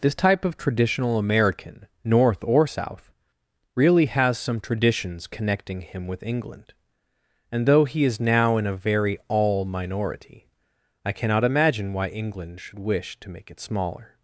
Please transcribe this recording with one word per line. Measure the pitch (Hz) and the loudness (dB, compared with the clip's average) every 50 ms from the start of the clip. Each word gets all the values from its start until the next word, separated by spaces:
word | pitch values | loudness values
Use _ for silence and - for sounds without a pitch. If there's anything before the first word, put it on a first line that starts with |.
This | - 143 - | 0 0 0
type | - - 185 190 185 - | 2 2 2 2 2 0
of | 180 160 | -6 -6
traditional | - - 147 120 107 120 117 - - 127 120 117 110 | -2 -4 -2 2 2 0 0 0 -4 -2 -2 0 0
American, | 104 104 107 110 110 101 92 - - - - - - _ _ _ _ | 0 2 4 4 4 2 2 -2 -12 -18 -18 -18 -20 _ _ _ _
North | 117 113 117 131 123 101 - - | 2 4 6 6 4 2 0 -2
or | - 117 147 156 | 2 4 4 2
South, | 143 - 95 90 - - - _ _ _ _ _ _ _ _ _ _ _ _ _ _ _ | 2 -2 -8 -8 -8 -10 -14 _ _ _ _ _ _ _ _ _ _ _ _ _ _ _
really | 123 139 170 175 175 160 | 2 4 6 6 6 4
has | 113 - 135 131 127 120 | 2 2 2 2 2 0
some | - - - 117 113 | -2 -4 -4 -4 -4
traditions | - - 120 110 113 117 113 - - 92 85 85 - | -2 -4 0 4 4 2 2 2 -6 -8 -8 -10 -12
connecting | - - - 104 104 101 - _ - 95 92 | -14 -8 -4 -2 -2 -2 -2 _ -10 -10 -10
him | 90 - - 95 92 | -10 -10 -10 -10 -6
with | 92 92 - - | -6 -8 -8 -6
England; | 113 120 123 - - - - - - _ _ _ _ _ _ _ _ _ _ _ _ _ _ _ _ | -6 -6 -6 -6 -10 -14 -16 -20 -20 _ _ _ _ _ _ _ _ _ _ _ _ _ _ _ _
and | 117 120 120 | -4 0 2
though | 135 143 156 151 | 4 6 6 4
he | 131 139 156 143 | 2 0 0 0
is | 131 113 | 0 0
now | 107 117 117 113 117 117 113 113 | 0 0 2 4 4 4 4 2
in | 110 104 | 2 0
a | 101 98 | -2 -4
very | 95 - 110 104 107 104 101 98 - _ | -2 -2 0 0 2 0 -2 -2 -6 _
all | _ 107 107 107 104 101 98 95 | _ 0 0 2 2 0 0 -2
minority, | 95 92 92 90 90 92 101 104 87 60 - - - - - _ _ _ _ _ _ _ _ _ _ _ _ _ | -4 -4 -6 -6 -6 -4 -4 -4 -6 -6 -8 -14 -20 -20 -20 _ _ _ _ _ _ _ _ _ _ _ _ _
I | 101 | -8
cannot | 101 - - 110 107 110 117 | -6 -4 -2 0 2 2 2
imagine | 123 135 147 156 160 123 104 101 98 | 2 2 4 2 2 2 0 -6 -4
why | 98 95 95 | -4 -4 -4
England | 92 - 110 110 110 101 95 85 85 87 90 | -4 -6 -6 -8 -8 -8 -8 -10 -12 -12 -16
should | - - - 98 | -16 -16 -14 -8
wish | 98 107 104 87 - - - _ | -4 -2 -2 -2 -2 -8 -18 _
to | - 98 | -14 -14
make | 87 82 - - | -14 -14 -16 -18
it | - - | -18 -18
smaller. | - - 110 98 92 87 - - 117 - _ _ | -10 -6 -4 -4 -4 -4 -6 -10 -16 -20 _ _